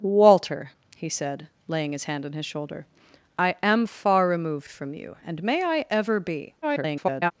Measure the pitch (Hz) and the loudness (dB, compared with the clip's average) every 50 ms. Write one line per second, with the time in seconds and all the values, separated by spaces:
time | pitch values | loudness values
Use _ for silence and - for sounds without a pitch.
0 | 202 196 202 202 208 214 196 175 - - 147 147 - 135 _ _ _ _ - _ | 0 2 6 8 10 10 10 8 4 -4 -8 -8 -10 -14 _ _ _ _ -16 _
1 | 175 160 - - 151 143 139 143 156 156 _ _ _ - 165 160 151 147 143 143 | -8 -8 -6 -6 -6 -6 -6 -8 -14 -18 _ _ _ -6 -4 -4 -2 -4 -6 -6
2 | - - 147 143 143 147 147 151 151 - - 151 147 147 - - 147 _ _ _ | -6 -6 -6 -6 -6 -8 -8 -8 -10 -8 -8 -8 -8 -8 -10 -14 -14 _ _ _
3 | _ _ - _ _ _ _ - 180 180 180 - - 208 214 226 233 214 - - | _ _ -20 _ _ _ _ 0 0 0 0 0 2 2 2 2 2 -2 -6 -2
4 | - 208 190 190 185 180 175 170 165 160 151 143 - - - - 143 139 147 - | 2 4 4 4 4 4 2 0 -2 -4 -4 -6 -8 -14 -14 -12 -12 -12 -12 -12
5 | - - - - - - 170 151 185 220 277 349 370 349 320 311 - - 208 214 | -14 -16 -18 -16 -12 -10 -10 -6 -2 -2 -2 0 0 -2 -2 -4 -2 -2 -2 -2
6 | 208 226 220 208 175 185 165 147 - - _ _ - 302 294 277 135 156 147 143 | 0 0 -2 -2 -2 -4 -6 -6 -8 -12 _ _ -4 -4 -2 -2 -2 -4 -4 -4
7 | - - 135 135 151 175 _ _ | -4 -4 -4 -2 -4 -4 _ _